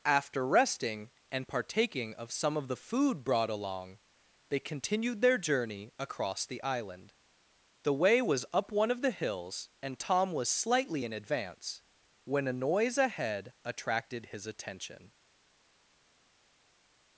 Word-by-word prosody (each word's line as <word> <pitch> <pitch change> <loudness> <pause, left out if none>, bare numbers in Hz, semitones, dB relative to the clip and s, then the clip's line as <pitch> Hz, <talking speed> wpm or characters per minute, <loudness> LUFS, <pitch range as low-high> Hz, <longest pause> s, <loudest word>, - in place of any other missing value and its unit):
After 140 -2 +3
resting, 115 - +3 0.2
and 130 -1 -3
partaking 135 - 0
of 115 0 -11
some 150 +3 +1
of 145 -3 -3
the 130 - -2
food 250 - +1
brought 115 -1 +2
along, 95 -2 -6 0.5
they 140 - +1
continued 210 - -2
their 250 0 +7
journey 120 - -1
across 110 -7 -3
the 125 -2 -8
island. 110 -9 -4 0.7
The 145 - +3
way 190 - +7
was 135 - +2
up 200 - +1
one 215 +3 +3
of 245 - -7
the 270 - +3
hills, 90 - -4
and 130 -2 -6
Tom 185 +2 +3
was 125 -6 -1
slightly 225 - +2
in 115 -2 -5
advance, 105 -1 -4 0.4
when 140 +1 0
a 130 - +1
noise 195 - +2
ahead 110 - 0
attracted 115 +1 -3
his 105 0 -10
attention. 110 - -10
135 Hz, 135 wpm, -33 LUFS, -, 0.7 s, their